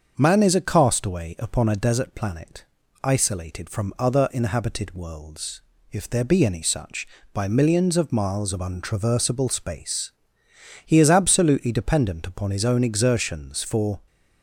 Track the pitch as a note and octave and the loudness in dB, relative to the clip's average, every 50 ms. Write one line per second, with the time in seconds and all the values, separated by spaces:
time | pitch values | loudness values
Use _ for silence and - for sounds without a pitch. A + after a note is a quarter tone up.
0 | _ _ _ - C3 D#3+ F#3+ G#3 G#3 F#3+ E3+ F#3+ - - - E3+ C#3+ A#2 - - | _ _ _ 2 4 4 6 6 4 4 4 2 -2 4 4 6 6 6 4 0
1 | - G#2 F2+ F2 E2+ E2 E2+ - A2+ - - B2+ A#2+ A2 G#2+ G2 A#2+ A#2+ A#2 A#2+ | -4 -6 -6 -6 -8 -10 -8 -8 -8 -2 0 2 2 2 2 2 0 0 0 0
2 | - - _ - A#2 G#2 E2+ D#2+ - _ - - - _ _ _ _ _ _ _ | -4 -6 _ -8 -8 -8 -8 -10 -14 _ -20 -20 -20 _ _ _ _ _ _ _
3 | - C3 C3+ C3 - - G2+ F2 E2 D#2+ - - E2+ - - - G2+ G2 - - | -2 0 0 0 0 -2 -4 -6 -10 -12 -12 -14 -14 -8 -6 -6 -6 -6 -4 -2
4 | B2+ B2+ B2 C#3 C3+ - - B2+ A#2 A2 B2 A#2+ G2 - - - G#2 F2 F#2 F2+ | -2 0 2 2 0 0 -2 -4 -4 -2 -2 -4 -4 -4 -6 -6 -8 -8 -8 -12
5 | F2 E2 D#2+ D#2 D2+ D#2 D#2 - - - - - _ _ _ _ _ _ - G#2+ | -12 -12 -12 -14 -16 -18 -14 -12 -12 -12 -12 -16 _ _ _ _ _ _ -10 -10
6 | - - - A#2+ A#2+ B2 F3+ F#3+ D3+ G#2+ F2 D#2+ D#2+ - - D2+ D2+ _ - - | -8 -4 -2 -2 2 2 4 4 4 2 2 -2 -4 -4 -4 -4 -8 _ -12 -12
7 | - - - - - _ _ - G2 F#2+ G#2+ C3 C#3+ D#3 E3+ F3 F#3 F#3 D#3+ F3 | -12 -12 -18 -20 -20 _ _ -4 -2 0 2 4 4 4 4 2 2 2 2 0
8 | D#3+ - B2 A2+ G2+ F#2+ F#2+ G#2 G#2 G2 G2 F2+ F#2 F#2 F2+ F2+ - - A2+ G2 | 0 0 0 0 0 0 -2 -4 -4 -4 -4 -4 -6 -6 -6 -8 -6 -6 -4 -2
9 | G#2 A#2 A#2+ A#2+ - - A#2+ B2 C3+ A#2 - - - F2+ E2 B1+ - - - - | 0 0 0 0 0 -2 -2 -2 -2 -4 -4 -6 -6 -10 -10 -10 -10 -8 -8 -8
10 | - - _ _ _ _ _ _ _ _ _ _ - - - - _ - D#3+ D#3+ | -8 -10 _ _ _ _ _ _ _ _ _ _ -20 -20 -20 -20 _ 4 6 6
11 | D#3 C#3+ E3+ G3 F3+ - - - F3+ D3+ C#3 - - A#2+ A2 A2+ - - E3 D#3 | 8 8 6 4 4 4 2 4 4 4 2 2 0 -2 -2 -2 -2 0 2 2
12 | B2+ G2 E2 E2 - F#2+ - - G2+ G2 G2 G2+ G#2 A#2+ B2 B2 B2 A#2+ G#2 G2 | 2 0 -2 -6 -10 -12 -8 -6 -4 -4 -2 -2 0 0 2 2 0 0 0 0
13 | A#2 B2+ A#2+ A2 - - E2+ D2+ C#2 C2+ D2 - - - - A2 G#2+ G#2 G2+ - | 2 2 2 0 -2 -6 -8 -10 -12 -12 -10 -10 -8 -4 -2 -2 -2 -2 -4 -6
14 | _ _ _ _ _ _ _ _ | _ _ _ _ _ _ _ _